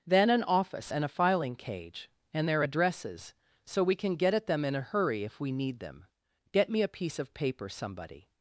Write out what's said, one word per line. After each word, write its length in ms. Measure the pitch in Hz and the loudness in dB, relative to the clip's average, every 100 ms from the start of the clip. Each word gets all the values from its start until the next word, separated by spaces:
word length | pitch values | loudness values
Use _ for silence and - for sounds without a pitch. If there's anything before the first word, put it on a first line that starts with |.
Then 240 | - 190 214 | 4 4 6
an 140 | 240 | 4
office 480 | - 185 190 - - | 4 2 2 -6 -4
and 140 | 147 | -2
a 60 | 147 | -2
filing 460 | - 180 185 135 | 2 2 4 0
cage, 540 | 123 - 95 85 - - _ _ | -6 -8 -8 -10 -14 -18 _ _
and 140 | 156 160 | -2 0
their 160 | 156 | 2
addresses, 720 | 147 147 180 - 107 85 - _ _ _ | 2 2 2 0 -10 -10 -16 _ _ _
so 180 | - - | -4 0
we 120 | 180 | 2
can 200 | 190 202 | 2 0
get 180 | 165 180 | 2 2
at 140 | 214 214 | 2 0
them 160 | 151 | 0
in 120 | 143 | 0
a 60 | 139 | -2
hurry 420 | 131 208 175 107 | -2 0 0 0
if 160 | 104 - | -4 -6
we 120 | 139 | -4
need 280 | 131 135 120 | -2 -4 -4
them. 260 | 87 69 - _ _ _ _ | -12 -14 -20 _ _ _ _
Get 180 | 190 - | 0 2
me 120 | 220 | 0
a 60 | 196 | -2
piece 320 | - 170 - | -2 -6 -4
of 140 | 135 | -10
paper, 360 | - 139 - 101 | -4 -4 -4 -10
somebody." 600 | - 104 90 82 69 _ _ | -8 -10 -10 -14 -16 _ _